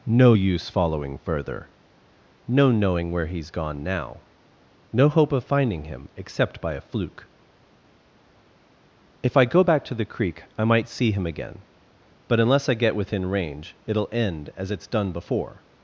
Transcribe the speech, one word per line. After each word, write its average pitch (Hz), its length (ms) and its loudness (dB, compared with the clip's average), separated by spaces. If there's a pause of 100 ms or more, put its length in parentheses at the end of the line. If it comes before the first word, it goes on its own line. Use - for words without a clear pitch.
"No 120 280 8
use 95 380 2
following 76 480 -2
further! 71 560 -6 (720)
No 131 240 4
knowing 90 400 0
where 85 140 -2
he's 80 260 -8
gone 76 320 -6
now! 80 380 -6 (720)
No 135 160 4
hope 147 240 2
of 127 100 -2
finding 120 420 0
him 71 300 -14
except - 460 -6
by 80 120 -4
a 71 80 -8
fluke! - 480 -8 (1900)
If 127 140 -2
I 131 80 8
go 165 180 4
back 165 240 2
to 123 100 -8
the 107 100 -2
creek - 400 -4 (120)
I 110 60 0
might 113 240 4
see 113 240 0
him 98 140 -2
again; 69 380 -8 (680)
but 113 100 2
unless 131 300 2
I 120 60 2
get 110 200 0
within 98 300 -2
range, 80 500 -4 (100)
it'll 104 240 -2
end 92 460 -4
as 95 160 -6
it's - 160 -8
done 101 240 -2
before. 85 540 -6 (180)